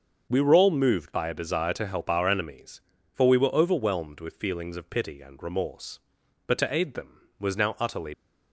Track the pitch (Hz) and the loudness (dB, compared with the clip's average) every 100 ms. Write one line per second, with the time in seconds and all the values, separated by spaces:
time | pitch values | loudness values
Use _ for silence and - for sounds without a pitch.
0 | _ _ _ 127 143 165 196 147 135 95 | _ _ _ 2 6 8 6 4 2 2
1 | 78 92 82 82 82 85 82 - 101 92 | -2 -4 -4 -6 -4 -2 -2 -2 -4 -4
2 | - 85 90 98 80 65 - - _ _ | -2 0 0 0 -4 -14 -20 -20 _ _
3 | _ - 127 127 131 143 170 165 107 92 | _ 2 4 6 4 2 0 0 0 -2
4 | 78 76 82 _ 101 87 85 87 - 120 | -6 -10 -12 _ -6 -4 -6 -10 -6 -6
5 | 110 71 69 69 85 92 82 67 - - | -6 -12 -18 -12 -4 -2 -2 -6 -18 -18
6 | _ _ _ _ - 123 131 147 175 - | _ _ _ _ -4 -2 0 -2 -4 -8
7 | 67 71 _ _ 101 95 107 - 117 98 | -12 _ _ _ -4 0 -2 0 -4 -4
8 | 80 76 _ _ _ | -8 -12 _ _ _